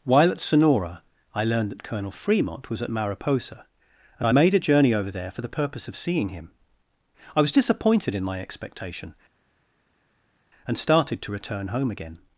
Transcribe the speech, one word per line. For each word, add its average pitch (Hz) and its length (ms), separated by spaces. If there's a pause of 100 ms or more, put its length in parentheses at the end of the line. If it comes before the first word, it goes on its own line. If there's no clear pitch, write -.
While 143 280
at 185 100
Sonora 127 640 (320)
I 107 100
learned 113 260
that 101 120
Colonel 101 260
Fremont 131 640
was 113 100
at 113 80
Mariposa, 110 760 (540)
and 117 80
I 117 80
made 151 240
a 196 60
journey 143 340
over 101 160
there 92 220
for - 100
the 117 80
purpose 143 380
of 101 80
seeing 151 360
him. 82 200 (880)
I 156 40
was 151 120
disappointed 220 600
in 95 120
my 95 160
expectation, - 760 (1500)
and 117 120
started 156 440
to 104 120
return 101 360
home 123 220
again. 82 280 (180)